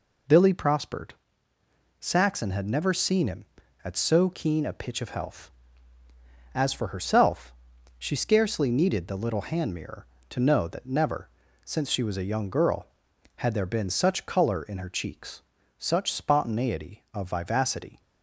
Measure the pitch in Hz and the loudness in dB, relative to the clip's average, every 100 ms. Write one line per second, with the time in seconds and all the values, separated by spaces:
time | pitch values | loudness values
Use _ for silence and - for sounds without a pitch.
0 | _ _ - 156 196 185 143 147 - - | _ _ 6 8 8 4 0 0 -2 -10
1 | 104 - _ _ _ _ _ _ _ _ | -10 -18 _ _ _ _ _ _ _ _
2 | - 175 196 - 101 98 98 127 185 180 | 0 2 2 0 -4 -2 -2 0 0 0
3 | - 190 123 87 - - _ _ 92 - | 0 0 0 -4 -12 -20 _ _ -6 -4
4 | - 165 185 180 160 156 135 90 - - | 2 4 4 0 -2 0 -2 -4 -8 -6
5 | 120 90 87 - - _ _ - - - | -6 -6 -6 -10 -20 _ _ -20 -20 -20
6 | - - - - - - 135 - 107 92 | -20 -20 -20 -20 -8 -2 0 0 -6 -4
7 | - 233 180 - - - - - - - | 2 4 4 2 -14 -20 -20 -20 -20 -12
8 | - 139 - 214 220 - 135 123 180 107 | -4 -4 2 4 2 0 0 2 2 0
9 | 85 98 113 107 - 151 139 87 78 - | -4 -4 -2 -2 -2 -4 -2 -6 -10 -14
10 | - _ _ - 127 135 85 - 131 135 | -18 _ _ 0 2 4 0 -6 -4 0
11 | 147 - - _ _ _ - - 143 - | 0 -2 -8 _ _ _ -6 -4 -2 -2
12 | 110 95 95 107 101 135 165 - - _ | -2 -2 -2 -2 -2 0 2 0 -8 _
13 | _ _ _ - 123 104 92 113 98 - | _ _ _ -4 -2 0 -2 -2 -2 0
14 | 185 185 - - 143 90 73 98 92 - | 0 0 -2 2 2 0 -4 -8 -6 -6
15 | 101 - - - _ _ _ _ - 175 | -8 -10 -16 -18 _ _ _ _ -2 0
16 | - - - 147 - 110 127 80 80 101 | 0 -4 2 2 2 -2 0 -2 -8 -16
17 | _ 104 92 87 85 117 131 - - - | _ -8 -4 -4 0 0 0 -4 -10 -18
18 | _ _ | _ _